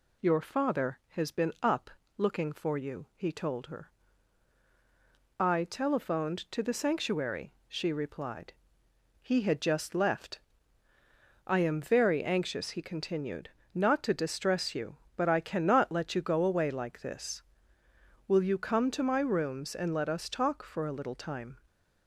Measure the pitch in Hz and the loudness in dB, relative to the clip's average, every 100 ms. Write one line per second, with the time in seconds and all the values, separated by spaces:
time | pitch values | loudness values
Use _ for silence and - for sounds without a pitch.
0 | _ _ 185 160 - - 269 147 131 131 | _ _ 2 2 2 -2 0 0 -2 -4
1 | _ - 156 - 165 - 233 131 - - | _ -4 -4 0 -2 0 0 0 -4 -20
2 | _ - 202 - 151 151 160 147 135 120 | _ -2 -2 0 -6 -4 -4 -2 -4 -8
3 | 143 _ 175 - 160 123 131 123 - _ | -12 _ -6 -2 -4 -4 -8 -14 -14 _
4 | _ _ _ _ _ _ _ _ _ _ | _ _ _ _ _ _ _ _ _ _
5 | _ _ _ - 185 170 175 - 277 277 | _ _ _ 0 2 2 0 -2 0 0
6 | - 160 156 175 - - 226 233 294 320 | 0 -2 0 -4 -6 -4 -2 0 0 0
7 | - 160 127 90 - _ _ - 175 151 | 0 0 -2 -4 -8 _ _ -4 -2 0
8 | 147 - 135 104 - _ _ _ _ _ | -4 -4 -8 -8 -12 _ _ _ _ _
9 | _ _ - 254 202 151 170 156 - 175 | _ _ 0 0 2 2 2 0 -2 0
10 | 196 107 - - _ _ _ _ _ _ | 2 0 -6 -18 _ _ _ _ _ _
11 | _ _ _ _ - 185 170 156 - 240 | _ _ _ _ -2 2 2 0 4 6
12 | 220 156 - 185 175 - - - - 160 | 6 4 2 0 0 -4 -6 -8 -6 -8
13 | - 160 135 82 - _ _ 180 202 294 | -4 -4 -4 -6 -10 _ _ 0 2 2
14 | - 165 160 - 190 185 - 139 110 - | 2 0 -2 0 0 0 -2 -6 -8 -10
15 | _ - 170 165 165 196 165 254 - 170 | _ -2 2 2 0 0 4 4 4 0
16 | 165 185 170 160 185 180 151 131 120 - | 0 -2 2 2 2 2 0 -2 -6 -8
17 | - - - - _ _ _ _ _ _ | -10 -10 -10 -12 _ _ _ _ _ _
18 | - - - 190 190 190 - 226 254 - | -20 -20 2 4 4 0 2 2 2 0
19 | 262 262 277 180 147 131 147 - 175 156 | 0 2 2 2 0 -4 -8 -4 -2 0
20 | 151 165 - - 269 285 - - 156 139 | 0 -2 -4 0 0 0 -8 -4 -4 -4
21 | 131 127 - 135 120 135 _ _ _ _ | -6 -8 -6 -8 -8 -16 _ _ _ _